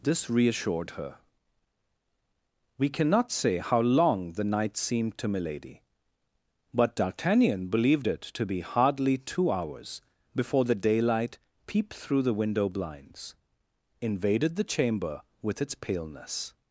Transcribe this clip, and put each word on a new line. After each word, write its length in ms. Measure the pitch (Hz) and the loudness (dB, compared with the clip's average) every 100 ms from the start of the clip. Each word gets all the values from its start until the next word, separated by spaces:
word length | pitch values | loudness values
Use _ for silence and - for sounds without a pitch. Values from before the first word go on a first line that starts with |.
This 260 | 143 165 - | 0 -2 0
reassured 640 | 120 120 110 110 82 85 | 4 4 2 -2 -2 -4
her. 260 | - 69 - _ _ _ _ _ _ _ _ _ _ _ _ _ _ _ - | -8 -10 -12 _ _ _ _ _ _ _ _ _ _ _ _ _ _ _ -2
We 120 | 139 | -2
cannot 420 | 143 151 208 240 | 2 2 2 0
say 280 | - 120 90 | 0 0 0
how 220 | 85 120 | 0 2
long 520 | 120 131 170 104 87 | 4 4 4 2 -4
the 100 | 85 | -4
night 320 | 104 107 107 | 0 0 0
seemed 420 | - - 120 113 - | -4 -2 -2 -2 -4
to 80 | 107 | -4
Milady, 560 | 98 82 76 73 - _ _ _ _ _ _ _ _ _ | -2 -4 -6 -12 -20 _ _ _ _ _ _ _ _ _
but 240 | 117 117 - | 2 2 2
D'Artagnan 720 | 95 - 170 226 226 98 92 | -2 0 2 4 4 2 0
believed 400 | 110 120 151 113 | 2 4 2 0
it 140 | 80 - | -4 -8
to 100 | - | -6
be 160 | 104 92 | -2 -2
hardly 560 | 82 120 131 139 135 131 | -2 2 2 4 0 0
two 340 | - - 180 | -2 -2 0
hours 520 | 190 160 131 - - _ _ _ | 0 -4 -10 -14 -16 _ _ _
before 300 | 127 120 139 | -6 0 2
the 100 | 123 | 2
daylight 640 | 110 110 113 117 113 117 - _ _ | 2 4 4 2 0 -2 -8 _ _
peeped 300 | - 208 214 | -2 -2 -2
through 280 | - - 139 | -10 -2 0
the 120 | 127 | 2
window 340 | 107 107 104 101 | 0 0 0 0
blinds, 680 | 95 85 73 69 - - - _ _ _ _ _ _ | -2 -6 -8 -18 -18 -18 -18 _ _ _ _ _ _
invaded 540 | 117 98 101 110 160 170 | -4 0 2 2 2 -2
the 80 | |
chamber 580 | 208 - 123 107 85 73 _ _ | -2 0 0 0 -4 -6 _ _
with 220 | 107 98 | -6 -4
its 120 | 147 | -4
paleness. 760 | - - 92 80 69 - - - _ _ | -6 -4 -4 -4 -12 -12 -10 -10 _ _